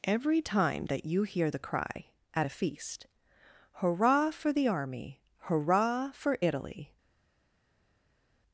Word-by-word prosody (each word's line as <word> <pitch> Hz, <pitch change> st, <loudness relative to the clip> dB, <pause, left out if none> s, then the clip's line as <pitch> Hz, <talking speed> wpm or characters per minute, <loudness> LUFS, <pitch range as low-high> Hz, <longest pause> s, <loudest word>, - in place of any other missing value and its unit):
Every 295 Hz, +11 st, +2 dB
time 195 Hz, -, +1 dB
that 140 Hz, +1 st, -3 dB
you 180 Hz, +6 st, +1 dB
hear 175 Hz, -7 st, 0 dB
the 140 Hz, -, -5 dB
cry, -, -, -5 dB, 0.3 s
at -, -, +1 dB
a -, -, -3 dB
feast, -, -, -6 dB, 0.7 s
'Hurrah 240 Hz, -, +5 dB
for 310 Hz, -2 st, -1 dB
the 285 Hz, -4 st, +3 dB
army! 140 Hz, -, -4 dB, 0.3 s
hurrah 215 Hz, -, +2 dB
for 280 Hz, -1 st, -1 dB
Italy!' 150 Hz, -2 st, -2 dB
195 Hz, 120 wpm, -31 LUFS, -, 0.7 s, Hurrah